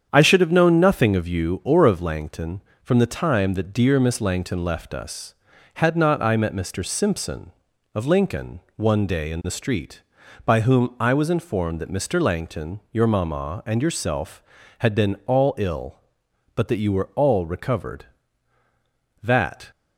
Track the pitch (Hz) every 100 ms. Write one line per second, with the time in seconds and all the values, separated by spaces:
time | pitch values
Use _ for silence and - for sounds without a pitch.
0 | _ 139 151 185 170 180 175 165 190 -
1 | 117 95 85 87 82 92 120 170 143 85
2 | 85 78 78 - 82 98 _ _ - 120
3 | 117 - 170 113 95 95 92 98 123 139
4 | 123 - 104 90 87 92 87 82 - 67
5 | 55 - - _ _ _ _ - 165 165
6 | 156 151 110 110 107 95 90 - 92 -
7 | 208 180 - 62 67 _ _ _ _ 107
8 | 131 185 196 71 62 65 _ - 107 107
9 | 95 85 78 82 90 - - 107 69 -
10 | _ _ - - - 113 110 131 120 -
11 | 117 139 156 170 - 98 85 82 - 92
12 | - 175 135 82 82 85 78 104 _ 110
13 | 113 104 82 73 69 101 107 113 160 -
14 | 92 73 - - _ - - _ 117 104
15 | 104 98 - 131 139 - 95 73 64 _
16 | _ _ _ _ _ - - 107 104 95
17 | 87 - 143 104 82 90 - 117 62 67
18 | - _ _ _ _ _ _ _ _ _
19 | _ _ 107 123 82 - - _ _